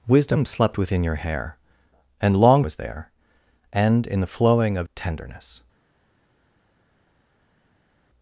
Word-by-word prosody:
Wisdom 140 +2 +3
slept 110 -1 +1
within 95 -2 -1
your 80 -1 -3
hair, 75 +1 -7 0.6
And 100 -1 +2
Long 125 +7 +6
Was - - -5
there, - - -12 0.6
And, 110 +3 +2
in 100 -1 -3
the 90 - -2
flowing 115 -1 +2
of 85 -1 -6
Tenderness. 80 -4 -10
100 Hz, 110 wpm, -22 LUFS, 90-120 Hz, 0.6 s, Long